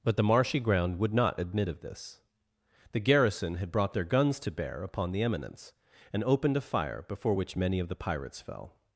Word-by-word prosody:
But 115 -3 +1
the 110 - +3
marshy 125 +7 +4
ground 90 -6 +1
would 110 +1 0
not 120 -5 +2
admit 90 +3 -1
of 85 -4 -6
this. - - -13 0.7
The 115 - -1
garrison 105 -8 +4
had 90 -1 -6
brought 100 -2 0
their 90 - -1
guns 140 +9 +3
to 145 - -5
bear - - -6
upon 90 - -4
the 100 +3 -1
eminence, 115 -2 -4 0.4
and 105 - -1
opened 140 +2 +3
a 140 - 0
fire - - -3
before 100 +1 -2
which 95 -2 -3
many 90 0 0
of 90 -1 -4
the - - -5
pirates - - -6
fell. - - -14
105 Hz, 210 wpm, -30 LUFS, 90-120 Hz, 0.7 s, marshy